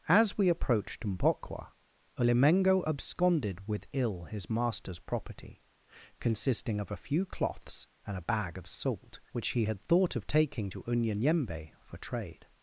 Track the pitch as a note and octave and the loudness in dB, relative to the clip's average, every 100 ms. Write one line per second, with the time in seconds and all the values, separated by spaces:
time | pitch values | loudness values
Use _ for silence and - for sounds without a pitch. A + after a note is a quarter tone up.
0 | - F#3 A3 - F#3 E3 - A2+ - - | 4 4 4 2 2 4 2 2 0 -4
1 | G#2 F2+ D3+ - - F2 - _ _ _ | -4 2 2 0 -6 -8 -10 _ _ _
2 | _ - A#2+ A#2+ C#3 F#3 F#3+ F#3+ D#3 C#3+ | _ 0 2 6 6 6 4 2 0 -2
3 | - - F3+ E3+ G#2+ F#2 G2 G#2+ - C3+ | -4 0 2 2 0 -4 -4 -4 -2 -2
4 | A#2+ F2+ E2+ G#2+ - A2 A#2+ - - F2+ | -2 -2 -6 -8 -2 0 0 -2 -6 -10
5 | - A#2 - - - - _ _ _ - | -4 -4 -4 -10 -12 -16 _ _ _ -20
6 | - _ A#2 A2+ - A#2+ - G#2 G2 G2+ | -20 _ 0 2 0 0 0 -2 -2 -8
7 | - D3+ F#3+ - - - - - - _ | -2 -2 -2 -2 -2 -2 -6 -6 -6 _
8 | - F#2+ - A2 F#2 E2+ F2 - C#3 G#2 | -6 -4 -2 -2 -2 -8 -8 -4 -4 -4
9 | - - - A#2+ - B2 A2 G2+ - F3 | -10 -20 -8 -4 -2 0 0 -2 2 4
10 | F#3 - - D3+ D#3 - G2+ G2 - A#2+ | 4 0 2 2 2 -2 -4 -6 -2 0
11 | A2+ G#2 C3 E3+ G#2+ D#2+ D#2+ _ - E2+ | 2 2 2 2 0 -6 -8 _ -16 -12
12 | - B2 F#2 E2 - _ | -6 -6 -6 -12 -20 _